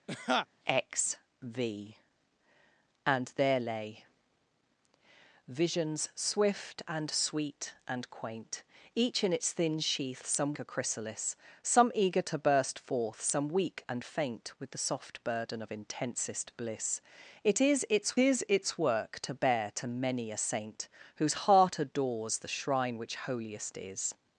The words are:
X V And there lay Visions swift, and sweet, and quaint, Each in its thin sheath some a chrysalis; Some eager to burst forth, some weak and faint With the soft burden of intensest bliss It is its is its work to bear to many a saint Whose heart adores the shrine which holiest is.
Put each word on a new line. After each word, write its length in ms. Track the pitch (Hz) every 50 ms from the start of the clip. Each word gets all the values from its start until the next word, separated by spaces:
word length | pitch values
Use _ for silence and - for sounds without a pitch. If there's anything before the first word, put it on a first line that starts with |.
| _ - 160 - - 233 247 226 160 _ _ _ _
X 500 | - 139 131 - _ - - - - - - _ _ _ _
V 540 | 131 123 110 127 123 113 104 101 101 107 113 _ _ _ _ _ _ _ _ _ _ _ _ _ _ _ _ _ _ _ _ _ _
And 280 | 147 135 127 127 - -
there 220 | - 139 135 135 127
lay 460 | 117 117 113 110 107 107 107 - - _ _ _ _ _ _ _ _ _ _ _ _ _ _ _ _ _ _ _ _ _ - - - - _ _ _ -
Visions 600 | 127 135 170 165 - 180 160 156 156 151 - - _
swift, 680 | - - - - 214 208 202 196 - - - - - -
and 240 | - 160 156 156 151
sweet, 640 | - - - - - 151 151 143 - _ - - - - _ -
and 200 | 131 123 120 _
quaint, 520 | - - - 117 113 113 107 _ - - - _ _ - - - _
Each 300 | 233 233 247 - - -
in 80 | 190
its 200 | 170 160 - -
thin 280 | - - 170 160 156 156
sheath 440 | 151 - - - 143 131 127 - -
some 300 | - - - 147 143 147
a 60 | 143 123
chrysalis; 720 | - - - 123 - - 123 107 110 107 - - - - _ - - - -
Some 300 | - - - 247 240 240 -
eager 280 | 220 196 185 175 185
to 160 | 180 - -
burst 420 | 147 - 147 143 139 135 - - -
forth, 400 | _ - 139 123 117 107 110 -
some 300 | - - - 147 143 147
weak 340 | 160 196 185 147 _ - - -
and 140 | 127 120 -
faint 500 | - - - 151 127 113 98 _ - -
With 120 | _ 139 -
the 80 | -
soft 440 | - - - 147 135 - - - - _
burden 360 | 123 117 117 113 - 120 113
of 80 | 110 -
intensest 880 | 110 107 104 _ - - 135 123 - - - - 104 - - - _
bliss 460 | - 120 113 110 - - - - - _ - - - - - - - _
It 160 | 214 196 -
is 260 | 262 285 294 262 - -
its 280 | 214 202 - - -
is 280 | 247 254 269 269 233 - -
its 300 | 202 196 - - - -
work 420 | 165 135 113 110 95 - - -
to 140 | - - 135
bear 380 | - - 131 123 113 107 104 _
to 120 | - - 123
many 420 | 120 123 131 131 127 123 117 110
a 60 | 107 104
saint 520 | - - - 110 107 107 104 - - _ - - - - _
Whose 180 | - 156 151 -
heart 460 | - - - 202 190 185 180 - -
adores 600 | 151 139 _ 143 135 127 120 110 110 110 - -
the 80 | - -
shrine 500 | - - - 147 135 131 127 127 120 110
which 180 | 117 - -
holiest 640 | - - - 127 120 113 110 104 104 - - - -
is. 360 | - 95 - - - - - _ _ _ _